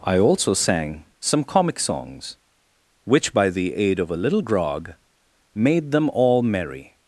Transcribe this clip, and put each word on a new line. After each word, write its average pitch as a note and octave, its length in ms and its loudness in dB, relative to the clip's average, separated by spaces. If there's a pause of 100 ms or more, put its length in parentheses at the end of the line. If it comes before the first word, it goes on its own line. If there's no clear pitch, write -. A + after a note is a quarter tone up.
I F#2 140 2
also G#2+ 380 2
sang D#2 500 -2 (140)
some D3+ 240 0
comic F3+ 360 0
songs, - 580 -8 (680)
which, C3+ 280 2
by G2+ 180 4
the F2+ 240 -2
aid F#2+ 240 2
of F2 100 -2
a E2+ 60 -2
little C#3+ 240 0
grog, E2+ 540 -2 (600)
made D3 380 0
them D3+ 200 2
all B2 300 2
merry. E2+ 540 -4 (120)